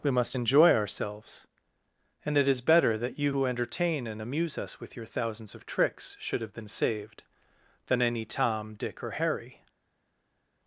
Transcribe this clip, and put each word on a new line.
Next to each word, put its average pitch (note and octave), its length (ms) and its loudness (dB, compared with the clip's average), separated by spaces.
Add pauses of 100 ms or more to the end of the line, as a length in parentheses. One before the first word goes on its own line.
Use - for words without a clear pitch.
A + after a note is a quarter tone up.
We C#3+ 80 4
must B2 240 2
enjoy C3+ 380 6
ourselves; G#2+ 720 -2 (800)
and D3 120 0
it C#3 100 4
is C3 140 2
better C3 360 4
that B2 220 -4
you C#3+ 140 0
who C3+ 160 0
entertain B2+ 600 -2
and G#2+ 140 -6
amuse C#3 380 -4
us G2 200 -6
with - 160 -12
your A2+ 120 -10
thousands A2+ 480 -4
of A2+ 100 -14
tricks - 560 -2
should A#2+ 220 -4
have G#2 100 -8
been A2 160 -10
saved A2 540 -2 (640)
than B2 160 2
any A#2 240 0
Tom, A2 480 -2
Dick, G#2+ 280 -6
or A2+ 100 -6
Harry. C3 500 -6 (1040)